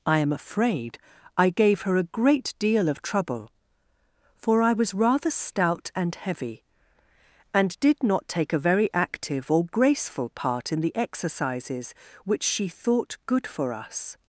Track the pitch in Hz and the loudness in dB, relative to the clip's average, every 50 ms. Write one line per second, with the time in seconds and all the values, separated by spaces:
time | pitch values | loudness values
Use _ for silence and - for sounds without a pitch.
0 | _ 151 160 156 151 143 147 - - - - 202 233 247 202 135 117 120 - - | _ 2 2 2 2 0 -2 -4 -6 -8 -2 0 0 0 0 -2 -4 -8 -12 -16
1 | _ - - - _ - _ - 180 185 175 - 214 208 202 - - 202 185 185 | _ -20 -20 -20 _ -4 _ 2 2 4 4 4 4 4 4 2 0 0 2 2
2 | 175 - - 226 226 277 302 277 - - - _ 214 214 220 214 185 156 185 - | 0 -2 -2 2 4 4 4 2 0 -8 -6 _ 0 2 2 4 2 2 0 -2
3 | - - - 202 175 - 123 113 104 - _ _ _ _ _ _ _ _ _ _ | -6 -2 -2 -2 -2 -2 -6 -6 -6 -14 _ _ _ _ _ _ _ _ _ _
4 | _ _ _ _ _ _ _ _ - 226 220 226 226 233 233 214 233 - 196 190 | _ _ _ _ _ _ _ _ 0 2 2 4 4 2 2 2 0 -2 0 0
5 | 226 233 254 285 - 330 - - - - _ 202 180 170 175 - _ - _ 190 | 2 2 2 2 0 -2 -2 -2 -10 -6 _ 0 2 2 0 -2 _ -8 _ -2
6 | 180 170 165 - - 196 175 - 131 117 110 - _ _ _ _ _ _ _ _ | -4 -2 -4 -4 -6 -6 -6 -4 -6 -8 -8 -12 _ _ _ _ _ _ _ _
7 | _ _ _ _ _ _ _ _ _ _ - 196 196 185 - _ - 285 294 _ | _ _ _ _ _ _ _ _ _ _ 2 2 2 2 0 _ 2 2 2 _
8 | - 214 190 - _ - - 175 156 - - 147 139 175 180 202 220 - - - | 2 0 0 0 _ -4 -2 -2 0 0 0 0 2 4 4 4 2 2 0 -2
9 | - - - - - - 147 135 131 - 156 165 175 170 - 220 254 277 294 - | -2 -2 -4 -12 -8 -6 -6 -6 0 2 2 2 2 0 0 2 4 4 2 0
10 | - - - - 123 117 _ - - 131 123 123 - - 160 156 160 165 - 226 | -4 -8 -6 -6 -6 -6 _ -4 -4 -2 -2 -2 -4 -4 -4 -2 -2 -2 -2 -4
11 | 233 - - - - 160 - - 151 131 127 127 - - 135 123 123 - - _ | -6 -4 -6 -8 -8 -8 -4 -4 -4 -4 -4 -6 -8 -8 -8 -8 -8 -12 -18 _
12 | - - - - - 185 208 - - - - - 208 175 - _ - 240 240 240 | -20 -20 -20 -14 -4 -4 -2 -2 -2 -4 -2 -2 -4 -6 -6 _ -2 0 0 0
13 | - _ - _ _ - 254 254 - - - - 143 127 117 107 113 - - - | -2 _ -12 _ _ -2 -2 -2 -2 -4 -6 -4 -4 -4 -4 -8 -12 -12 -12 -12
14 | - - - _ _ _ _ | -12 -12 -18 _ _ _ _